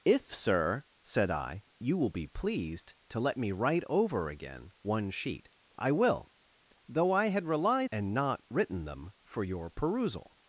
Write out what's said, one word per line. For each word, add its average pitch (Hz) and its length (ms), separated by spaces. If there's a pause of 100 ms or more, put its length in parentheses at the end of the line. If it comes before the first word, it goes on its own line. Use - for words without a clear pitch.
If, 247 300
sir, 92 520 (180)
said 101 260
I, 76 340 (160)
you 139 180
will 135 120
be 82 160
pleased 85 720 (140)
to 117 100
let 127 180
me 113 140
write 127 360
over 156 420
again 69 420 (100)
one 104 300
sheet, - 380 (280)
I 131 140
will; 175 400 (560)
though 170 240
I 208 160
had 190 180
relied 208 460
and 101 220
not 135 360
written 110 340
them 73 300 (100)
for - 200
your 87 260
perusal. 180 680 (120)